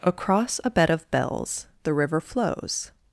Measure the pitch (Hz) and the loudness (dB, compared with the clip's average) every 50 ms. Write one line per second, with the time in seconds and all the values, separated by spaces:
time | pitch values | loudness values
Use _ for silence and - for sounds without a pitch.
0 | - 180 175 - - - 190 208 233 247 - - - 247 - 180 165 160 165 160 | 2 0 0 0 0 2 2 2 2 0 -4 -4 -4 0 4 4 4 4 4 0
1 | - _ - 131 127 - - 57 - - - - - _ _ _ _ 156 151 147 | 0 _ 0 0 0 0 -4 -6 -6 -6 -8 -10 -10 _ _ _ _ 0 2 2
2 | 147 147 165 156 - - - 247 233 165 - - - - - - - - _ _ | 0 2 0 -4 -4 -2 -2 -2 0 0 -2 -4 -6 -6 -8 -8 -8 -12 _ _
3 | _ _ | _ _